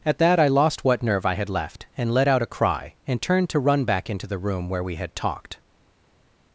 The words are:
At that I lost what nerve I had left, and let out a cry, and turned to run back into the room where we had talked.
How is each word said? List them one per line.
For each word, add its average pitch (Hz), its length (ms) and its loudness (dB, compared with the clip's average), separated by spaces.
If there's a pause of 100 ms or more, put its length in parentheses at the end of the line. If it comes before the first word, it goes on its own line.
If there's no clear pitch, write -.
At 151 140 0
that 170 220 4
I 151 80 4
lost 143 360 2
what 123 200 2
nerve 101 240 0
I 92 80 0
had 98 160 -4
left, 82 360 -6 (120)
and 117 160 -2
let 131 120 4
out 131 160 2
a 113 40 -2
cry, 87 480 -2 (120)
and 123 140 -2
turned 185 300 0
to 151 100 0
run 139 240 2
back 98 240 -2
into 101 180 -6
the 95 120 -6
room 90 320 -4
where 90 140 -2
we 90 120 -4
had 85 180 -8
talked. - 460 -6 (960)